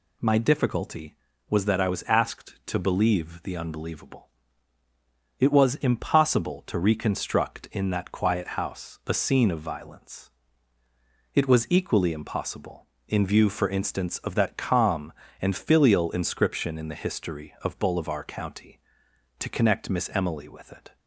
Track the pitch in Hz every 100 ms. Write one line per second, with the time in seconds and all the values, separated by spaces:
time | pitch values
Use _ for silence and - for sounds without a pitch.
0 | _ _ 117 113 117 151 123 87 92 -
1 | 78 _ _ _ _ 104 98 92 92 92
2 | - 113 113 - - - - 104 92 92
3 | 113 98 80 82 - 87 82 78 82 78
4 | - - _ _ _ _ _ _ _ _
5 | _ _ _ _ 139 143 131 123 127 120
6 | - 160 156 107 80 71 - 90 98 113
7 | 113 98 - 98 80 - - 104 95 90
8 | - - 92 90 87 - 85 - - -
9 | - - - 135 113 80 80 76 78 80
10 | - - - _ _ _ _ _ _ _
11 | _ _ _ - 135 123 - 180 180 107
12 | 90 78 76 - - 78 - - _ _
13 | _ 107 95 107 104 - 95 98 95 -
14 | 90 - 104 95 98 - - 123 110 80
15 | 76 - - _ 98 92 - 160 139 95
16 | 85 90 87 - 101 - 87 80 78 78
17 | 90 - - 73 76 - - - 98 87
18 | 80 76 - - 80 - - - _ _
19 | _ _ _ _ - - 113 101 - 92
20 | - 101 92 78 71 - - - - _